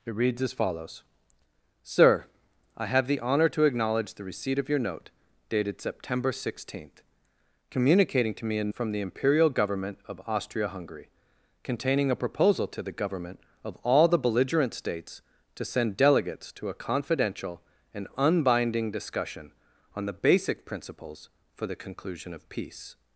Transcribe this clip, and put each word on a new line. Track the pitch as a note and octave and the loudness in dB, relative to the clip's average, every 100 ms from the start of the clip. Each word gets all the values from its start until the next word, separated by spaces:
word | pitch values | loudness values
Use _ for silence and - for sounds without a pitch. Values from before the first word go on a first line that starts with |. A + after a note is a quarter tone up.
It | - | -6
reads | G#2+ B2 B2 | 0 0 0
as | B2+ | -4
follows: | - G2+ E2 D#2+ - _ _ _ _ _ _ _ _ | 0 0 -2 -8 -14 _ _ _ _ _ _ _ _
"Sir, | - - D3 F2+ - _ _ _ _ | -4 8 8 8 -2 _ _ _ _
I | - G#2 | -8 0
have | C3 | 0
the | B2 C#3+ | 0 -2
honor | A#2+ C#3+ D#3+ | 0 2 2
to | D#3 | 4
acknowledge | D3+ A#2+ A2 A2 G#2+ | 2 2 0 0 -2
the | - | -8
receipt | F#2+ - C3+ C3+ | -10 -8 -4 -4
of | C#3 | -2
your | C#3+ | -2
note, | A2 E2 - _ _ _ _ | -2 -6 -14 _ _ _ _
dated | A2 G2+ G2 | -2 -2 -4
September | A2+ - - B2+ C3 | -8 -8 -4 -2 -2
sixteenth, | B2 A#2 - - F#2 D2+ - _ _ _ _ _ _ _ | -4 -8 -8 -12 -12 -14 -20 _ _ _ _ _ _ _
communicating | C3 B2+ F#3+ F#3 C3 A2+ | 0 4 4 4 0 0
to | G#2 | -4
me | A2+ G#2+ | -4 -2
a | G#2+ | -2
from | - A2+ | -2 -4
the | G#2 | -2
Imperial | F#2+ - C3+ D3+ D#3+ | -4 0 2 4 4
Government | A#2+ G2+ G2 F#2+ G2 - | 2 0 -2 -4 -8 -12
of | G2 - | -12 -4
Austria | G#2+ - A2+ G#2 | -4 -2 -4 -4
Hungary, | F#2 E2+ D#2+ C#2+ _ _ _ _ _ | -6 -10 -14 -16 _ _ _ _ _
containing | - A#2+ C3 C#3 C#3 | -6 -2 0 2 2
a | B2 | 0
proposal | A#2 - F#3+ F#3 G2+ | -2 2 4 4 -2
to | - | -4
the | F#2 | -8
Government | - G#2 F#2 F2 F#2+ _ _ | -4 -4 -4 -8 -12 _ _
of | A2 F#2 | -12 -6
all | A#2+ C3+ E3 | 2 6 6
the | E3 | 4
belligerent | B2 A2+ C3 E3 C3 | 2 2 2 2 0
States | - G#2 E2+ - - _ _ _ - | -2 -6 -6 -10 -18 _ _ _ -8
to | |
send | A2+ B2+ A#2 G2+ | -2 0 0 4
delegates | C#3+ C3 F2 D#2+ - | 6 6 2 -8 -12
to | - G#2 | -8 -8
a | |
confidential | - - C3 C#3+ D#3 A2 - F#2 F2 _ _ _ | -6 -2 -2 0 0 0 -2 -8 -8 _ _ _
and | G#2 G2 - | -10 -8 2
unbinding | C#3+ F3+ C3 A#2+ A#2+ A2+ A2+ | 4 6 4 4 2 0 -2
discussion | G2+ - - F2+ F2 D2+ _ _ _ _ | -4 -4 -6 -4 -8 -14 _ _ _ _
on | G#2 G2+ | -6 -6
the | |
basic | F#2 C3+ F3+ - A#2+ | 0 4 4 2 -6
principles | - F#2+ - - D#2 D#2 - _ _ | -8 -10 -10 -12 -12 -14 -18 _ _
for | - G#2 | -10 -8
the | F#2 | -6
conclusion | - F#2 G2+ F2 F2+ | -10 -10 -8 -8 -10
of | E2 _ | -12 _
peace. | - D#2 - - - _ | -8 -8 -10 -16 -18 _